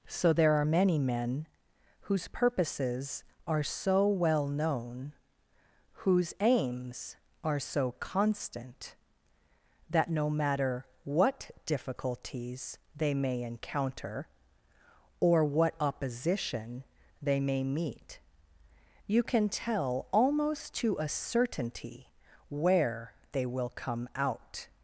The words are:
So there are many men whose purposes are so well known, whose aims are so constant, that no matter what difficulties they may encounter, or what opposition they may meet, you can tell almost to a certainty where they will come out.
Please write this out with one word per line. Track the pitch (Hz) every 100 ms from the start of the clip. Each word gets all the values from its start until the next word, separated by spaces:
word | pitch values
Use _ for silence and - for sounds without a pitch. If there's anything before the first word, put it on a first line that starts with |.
| -
So | - 175
there | 156 156
are | 151
many | 151 165 196 156
men | 131 120 120 135 156 _ _ _ _ _
whose | - 196 -
purposes | - 240 240 165 - 127 123 139 - - _ -
are | 156
so | 147 - 196 190 202
well | 196 165 156 143
known, | 143 160 131 120 123 139 - _ _ _ _ _ _ _ -
whose | 196 180 175 -
aims | 214 254 131 123 127 - - - _ _
are | 160 147
so | - 147 127
constant, | - - 190 214 214 - 117 127 - - - _ _ _ _ _ _ _ _ -
that | 160 160
no | 160 151
matter | 151 147 139 135 123 - _
what | 143 147 226 - - -
difficulties | - 143 - 127 131 120 - 127 123 127 - - _
they | 147 151
may | 139 135 127
encounter, | 120 117 - 147 135 - 101 113 - _ _ _ _ _ - _ _ _
or | 175 170
what | 151 147 165 -
opposition | 147 - 131 120 147 196 - 113 113 123 - _ - _
they | 143 139
may | 139 135
meet, | 135 143 170 - - - _ _ _ - - - _ - -
you | 220
can | 233 233 208
tell | - - 214 135 127 -
almost | 202 262 294 302 302 -
to | - 226 -
a | 156
certainty | - - 233 247 - 120 - 120 120 - _ - - _
where | 147 170 185 127 113 117 - _
they | 139 127
will | 127 123
come | - - 117 123 -
out. | 139 117 - - - _